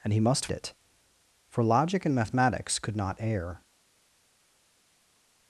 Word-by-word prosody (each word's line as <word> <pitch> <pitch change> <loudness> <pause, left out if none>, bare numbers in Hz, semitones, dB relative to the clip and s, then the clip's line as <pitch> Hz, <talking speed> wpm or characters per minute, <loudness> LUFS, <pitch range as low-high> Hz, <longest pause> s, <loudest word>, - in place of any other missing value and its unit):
And 105 - -1
he 110 - +3
must 120 +6 +3
it - - -7 0.8
for 120 - -1
logic 160 - +3
and 150 -4 +2
mathematics 125 +2 +1
could 115 -2 -6
not 95 -2 -3
err. 100 -6 -4
115 Hz, 120 wpm, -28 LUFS, 105-130 Hz, 0.8 s, he